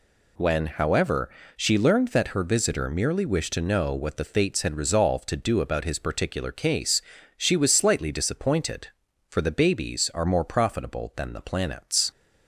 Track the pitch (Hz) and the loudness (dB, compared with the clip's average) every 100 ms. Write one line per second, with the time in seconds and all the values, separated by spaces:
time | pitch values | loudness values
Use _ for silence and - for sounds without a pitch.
0 | _ _ _ - 87 80 78 - 78 107 | _ _ _ -2 2 2 0 0 2 2
1 | 185 73 58 - - - - 107 123 226 | 2 0 -2 -12 -20 -6 2 4 4 4
2 | 247 127 - 98 87 117 - 73 65 78 | 2 0 0 -2 0 0 0 -2 -2 0
3 | 123 185 180 90 - - 85 101 73 69 | 0 0 0 0 0 -2 0 0 0 -2
4 | 76 - 76 107 98 - 87 76 73 107 | -4 -4 -2 0 0 0 -4 -2 0 4
5 | 90 67 - 76 113 113 71 78 76 73 | 4 0 -4 -6 0 0 0 -2 -2 -4
6 | 80 - 87 - 64 - 160 123 - - | -4 -4 -4 -4 -8 -4 -2 -2 -2 -2
7 | - - - _ - 180 139 - 208 202 | -4 -20 -20 _ 0 2 4 4 4 2
8 | 78 139 - - 131 156 - - - _ | -2 -2 -4 -2 0 0 -2 -8 -14 _
9 | _ _ _ - 80 78 165 180 62 60 | _ _ _ -2 0 2 2 2 -4 -4
10 | - - 85 90 80 - 113 - 62 60 | -4 0 2 2 2 0 0 -2 -6 -8
11 | 57 - 65 55 - 90 90 62 _ - | -8 -8 -8 -8 -6 -4 -2 -6 _ -2
12 | - _ _ _ | -2 _ _ _